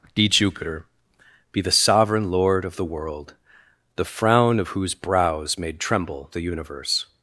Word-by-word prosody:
Be 105 0 +4
Jupiter, 95 -6 +1 0.7
be - - -2
the - - -4
sovereign 110 -2 +5
lord 95 +1 +1
of 90 -2 -9
the 95 - -4
world, 75 -3 -10 0.6
the - - -3
frown 115 +1 +3
of 90 - -4
whose 95 -2 -3
brows 80 -5 -1
made 80 -2 -8
tremble 70 +1 -3
the 85 - -7
universe! 85 -2 -3
90 Hz, 150 wpm, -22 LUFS, 80-100 Hz, 0.7 s, sovereign